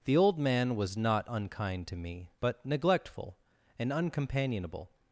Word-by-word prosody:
The 140 +2 +5
old 190 -2 +6
man 125 -3 +2
was 100 -1 -2
not 110 -2 +2
unkind 100 -5 -5
to 95 - -8
me, 85 +1 -10
but 120 0 -1
neglectful 155 +6 0 0.4
and 120 +3 0
uncompanionable. 135 - -2
120 Hz, 140 wpm, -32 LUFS, 100-140 Hz, 0.4 s, old